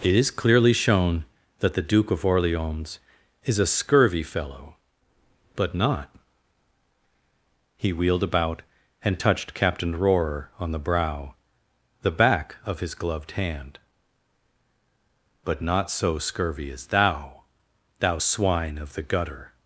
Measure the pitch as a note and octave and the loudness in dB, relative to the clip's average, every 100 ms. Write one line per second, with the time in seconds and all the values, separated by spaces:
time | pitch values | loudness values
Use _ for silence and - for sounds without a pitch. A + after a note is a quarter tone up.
0 | F#2 G2 C#3 - A#2 A#2+ A#2+ A2+ - G2 | 4 4 2 0 4 6 6 4 4 4
1 | F2 E2+ - _ _ _ F#2+ - D#2+ G#2+ | 4 0 -4 _ _ _ -2 -2 2 2
2 | G#2+ F2+ F#2+ F#2 F2 E2 E2 D#2+ D#2 - | 2 0 2 2 2 -2 -4 -6 -8 -14
3 | _ _ _ _ - G#2 F#2+ - - C#3+ | _ _ _ _ -4 0 0 0 2 4
4 | A#2+ E2+ D#2 - C#2+ C#2 C#2+ _ _ _ | 4 2 -4 -6 -8 -12 -20 _ _ _
5 | _ _ _ _ _ - F#2 F2 A#2+ G2+ | _ _ _ _ _ -6 -4 0 -2 -2
6 | C#2+ - _ _ _ _ _ _ _ _ | -8 -20 _ _ _ _ _ _ _ _
7 | _ _ _ _ _ _ _ _ G2+ E2+ | _ _ _ _ _ _ _ _ -2 0
8 | F2 F2+ F2+ F2 E2 E2 _ _ _ _ | 2 2 2 0 0 -4 _ _ _ _
9 | G#2 F#2 A2 F#2 - - F2+ - F2 E2 | -4 0 0 0 -4 0 0 0 -4 0
10 | G2 F#2 D#2+ D2 - - E2+ D#2+ D2+ F2 | 2 4 2 -4 -10 -8 -6 -4 -2 0
11 | D#2+ D2+ C#2 - _ _ _ _ _ _ | 0 -4 -12 -16 _ _ _ _ _ _
12 | - E2 A#2 F#2 D2+ - - F2+ E2+ - | -4 2 2 2 -4 -12 -8 -6 -8 -6
13 | E2+ D#2+ - - F#2 D2+ C2+ - _ _ | -4 -4 -6 -6 -4 -6 -12 -18 _ _
14 | _ _ _ _ _ _ _ _ _ _ | _ _ _ _ _ _ _ _ _ _
15 | _ _ _ _ E2 D#2 D#2 F#2 G2 - | _ _ _ _ -6 -4 0 -2 -2 -2
16 | F#2+ D#2 - - E2+ D2+ C#2 C2+ - G2+ | -2 -2 -6 -4 -4 -4 -10 -12 -2 2
17 | G2+ D2 D2 - _ _ _ _ _ _ | 2 2 -12 -20 _ _ _ _ _ _
18 | F#2+ E2 - - G2 F2 D#2+ D2+ D2+ - | 0 0 -2 0 2 0 -2 -8 -10 -10
19 | D2+ F2+ E2+ - - _ | -2 -2 -2 -8 -18 _